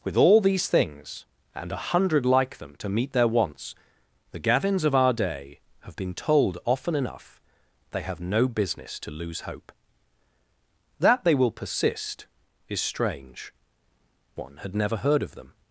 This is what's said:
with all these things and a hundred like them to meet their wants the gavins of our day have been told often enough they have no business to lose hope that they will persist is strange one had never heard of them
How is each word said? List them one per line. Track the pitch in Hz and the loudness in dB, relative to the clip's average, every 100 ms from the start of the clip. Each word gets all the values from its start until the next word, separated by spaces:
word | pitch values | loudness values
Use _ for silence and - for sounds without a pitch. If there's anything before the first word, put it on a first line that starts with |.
with | 196 - | 0 4
all | 175 214 | 6 6
these | 196 190 - | 4 0 2
things | 165 92 71 69 - - _ _ | 2 2 -6 -16 -16 -18 _ _
and | - 87 | -10 -8
a | - - | -8 -2
hundred | 180 190 156 | 0 2 2
like | 123 127 131 - | 4 2 0 -8
them | 73 73 | -16 -8
to | 98 | -2
meet | 104 135 | -2 0
their | 127 120 | 2 2
wants | 117 85 73 - - _ _ _ _ _ | 2 0 -4 -18 -18 _ _ _ _ _
the | 85 | -4
gavins | 95 127 196 190 | 0 2 2 0
of | 151 | 2
our | 135 127 | 4 2
day | 113 92 71 69 73 _ _ | 2 -2 -4 -12 -18 _ _
have | - | -16
been | - 92 | -6 -6
told | 87 - 151 113 87 | -4 2 4 4 0
often | - 135 - | -2 -2 -2
enough | 151 131 - - _ _ _ _ _ _ | -2 -4 -8 -18 _ _ _ _ _ _
they | 98 | -6
have | 85 85 | -6 -6
no | 87 107 127 | -2 0 0
business | 110 95 - 65 - | 0 -2 -4 -12 -12
to | - | -10
lose | 78 85 82 | -8 -8 -8
hope | - 71 - _ _ _ _ _ _ _ _ _ _ _ _ _ | -10 -12 -16 _ _ _ _ _ _ _ _ _ _ _ _ _
that | 180 240 | 2 4
they | 175 | 4
will | 139 127 | 4 4
persist | - 101 - 156 - - - - _ _ _ _ | 0 -8 0 0 -2 -12 -12 -18 _ _ _ _
is | 104 | -6
strange | - - 113 76 65 62 - _ _ _ _ _ _ _ _ - | -6 -2 -2 -2 -12 -16 -18 _ _ _ _ _ _ _ _ -12
one | 67 71 | -12 -10
had | 98 | -4
never | 101 104 107 | -2 0 0
heard | 123 147 | 2 2
of | 95 | 0
them | - 67 _ _ | -8 -20 _ _